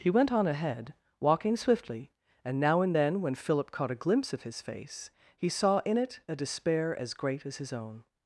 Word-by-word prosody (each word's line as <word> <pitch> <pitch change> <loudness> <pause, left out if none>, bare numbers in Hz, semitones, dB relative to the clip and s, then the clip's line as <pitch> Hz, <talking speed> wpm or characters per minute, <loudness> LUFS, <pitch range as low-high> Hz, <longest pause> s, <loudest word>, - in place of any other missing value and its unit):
He 180 - +3
went 250 +8 +5
on 215 -5 +4
ahead, 150 -3 -3 0.2
walking 165 +9 +3
swiftly, 215 - 0 0.3
and 130 +2 -3
now 155 +4 +5
and 180 -3 +2
then 150 +6 +3
when 135 -6 -1
Philip 145 +1 -1
caught 135 -3 -3
a 125 - -4
glimpse 225 - +1
of - - -6
his 115 0 -9
face - - -11 0.3
he 175 - -1
saw 195 +3 +3
in 215 +2 +2
it 250 +1 -2
a 160 - -4
despair 160 +3 -1
as 120 -2 -5
great 140 +1 -4
as 140 - -8
his 140 -3 -9
own. 110 -1 -9
155 Hz, 210 wpm, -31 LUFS, 135-195 Hz, 0.3 s, went